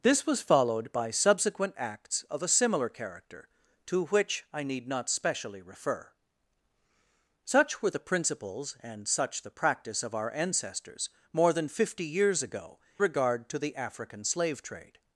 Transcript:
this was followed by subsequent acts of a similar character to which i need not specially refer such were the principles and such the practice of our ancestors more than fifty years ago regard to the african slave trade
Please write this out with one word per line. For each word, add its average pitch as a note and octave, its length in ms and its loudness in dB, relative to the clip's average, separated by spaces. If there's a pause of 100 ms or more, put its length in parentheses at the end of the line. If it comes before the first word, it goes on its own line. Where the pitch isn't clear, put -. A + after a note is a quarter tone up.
this C4+ 220 6
was D4 160 0
followed A#2+ 500 4
by A#2 200 -2
subsequent G3 640 2
acts - 520 -6
of D3 120 -4
a F3 60 -4
similar E3+ 420 4
character - 600 -12 (360)
to F3+ 200 0
which G3+ 460 2
i D3+ 120 -4
need C3 240 -4
not B2+ 220 -2
specially A2+ 520 -2
refer F#2+ 500 -6 (1300)
such - 360 2
were G3 100 0
the C#3+ 80 -6
principles C#3 840 -4
and G#2+ 260 -10
such - 340 0
the - 100 -14
practice B2 520 0
of A2+ 120 -6
our A2 160 -2
ancestors - 760 -4 (240)
more E3 200 6
than D#3 140 0
fifty - 380 -2
years F3+ 360 2
ago G#2 380 -10 (180)
regard C3 520 0
to D3+ 80 -4
the C#3+ 180 -4
african A2 480 -8
slave E3 380 -2
trade - 360 -16 (180)